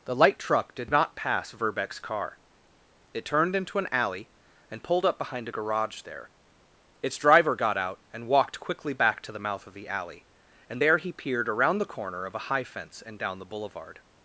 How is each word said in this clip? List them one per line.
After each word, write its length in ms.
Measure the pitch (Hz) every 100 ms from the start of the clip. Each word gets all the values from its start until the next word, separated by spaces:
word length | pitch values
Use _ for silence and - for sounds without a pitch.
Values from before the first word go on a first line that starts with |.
The 100 | -
light 240 | 127 170 -
truck 340 | - 135 -
did 180 | - 120
not 280 | 147 - -
pass 340 | 143 107 -
Verbeck's 480 | 110 110 104 98 -
car. 400 | - 107 90 - _ _ _ _ _ _ _
It 120 | 117
turned 280 | - 147 170
into 260 | 190 185 202
an 100 | 190
alley 400 | 127 110 92 - _ _ _ _
and 120 | 113
pulled 220 | - 175
up 120 | 180 -
behind 320 | 143 127 117
a 40 |
garage 500 | 113 107 110 110 -
there. 280 | - 73 60 _ _ _ _ _ _ _
Its 140 | 135 -
driver 400 | - 160 156 117
got 220 | 113 98
out 260 | 92 98 _
and 160 | 113 117
walked 320 | 139 127 -
quickly 340 | - - 151
back 280 | 127 113 101
to 100 | -
the 80 | 107
mouth 260 | 104 101 -
of 80 |
the 140 | 95 104
alley, 380 | 98 87 85 _ _ _ _ _
and 140 | 123
there 160 | 147 165
he 160 | 180
peered 340 | - 139 123 113
around 300 | 110 139 202
the 160 | 202
corner 320 | - 95 90 95
of 100 | 104
a 140 | -
high 140 | 135
fence 380 | 127 104 80 -
and 160 | 113 107
down 220 | 104 95
the 60 | 92
boulevard. 560 | 107 104 85 80 - _ _